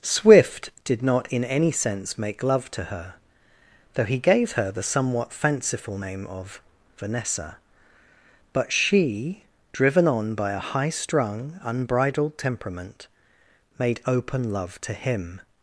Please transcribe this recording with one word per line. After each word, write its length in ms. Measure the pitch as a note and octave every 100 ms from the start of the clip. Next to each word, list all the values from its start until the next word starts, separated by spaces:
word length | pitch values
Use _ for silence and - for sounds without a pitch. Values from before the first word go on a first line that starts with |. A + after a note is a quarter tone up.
Swift 680 | - - G#3+ G3+ - - - _
did 200 | - A#2
not 240 | C3 B2 -
in 120 | B2
any 280 | B2 C3+ E3
sense 460 | - A2+ G2+ F#2+ -
make 240 | G#2+ G#2
love 300 | C3 C3+ -
to 140 | -
her, 280 | F2+ F#2 F2+ - _ _ _ _ _ _ _
though 160 | - G#2+
he 80 | C3
gave 360 | F3 A3+ A#3+
her 180 | - G2
the 100 | G2+
somewhat 500 | - C#3 C3 A#2+ A#2+
fanciful 680 | - D3+ C#3+ - A2 - G2
name 280 | F#2+ F#2+ F#2+
of 340 | F#2 F#2+ - _ _ _ -
"Vanessa"; 600 | G#2 A#2 - - D#2 - _ _ _ _ _ _ _ _ _
but 180 | C#3 -
she, 720 | - - G3+ D3+ G#2 C#3+ F#3+ _ _ _
driven 340 | - C3+ E3+ E3
on 280 | A#2 G#2+
by 180 | G#2+ G2+
a 120 | G2
high 260 | - C3+ D3
strung, 680 | - - D#3 A2+ G#2 C#3 F3
unbridled 760 | A#2 B2 B2 B2 C3+ C#3 D3+ -
temperament, 720 | - A2+ G2+ F2 F#2 - - _ _ _ _ _ _ -
made 220 | B2 A#2 -
open 460 | B2+ - C3 A#2
love 260 | G2+ F#2 -
to 140 | -
him. 480 | G#2 C3 A2+ F2 F#2 - _